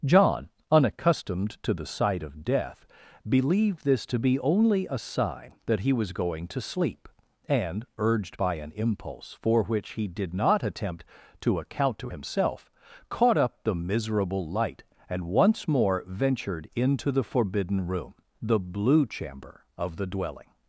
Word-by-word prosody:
John, 185 +8 +6 0.2
unaccustomed 115 - +3
to - - +1
the - - -7
sight 95 -5 -1
of 75 0 -12
death, - - -2 0.4
believed 170 - +3
this 135 -5 +2
to 120 - -1
be 130 +2 +3
only 190 +7 +3
a 135 - -3
sign - - -4
that 110 -4 +1
he 135 - +2
was 110 -8 0
going 85 -2 -3
to - - -5
sleep; - - -3 0.4
and, 100 +8 0
urged 110 -3 0
by 90 -2 +1
an 75 -1 -9
impulse 110 0 -4
for 115 0 +4
which 105 -1 -3
he 110 -2 -3
did 90 -1 -5
not 200 - +3
attempt 85 -5 -4 0.4
to - - +2
account - - -1
to - - -8
himself, - - -2 0.4
caught - - +4
up - - +1
the - - 0
miserable 95 -1 -1
light, 110 +3 -2 0.3
and 90 -2 -4
once 200 - +4
more 100 -10 +3
ventured 100 -6 -2
into 135 +3 +1
the 135 0 +2
forbidden 100 -6 0
room, 90 -1 -5 0.3
the 110 -1 +3
BLUE 105 - +3
CHAMBER 70 -8 -10
of 85 -1 -4
the 100 +3 -4
dwelling. 95 0 -6
105 Hz, 155 wpm, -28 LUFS, 90-130 Hz, 0.4 s, John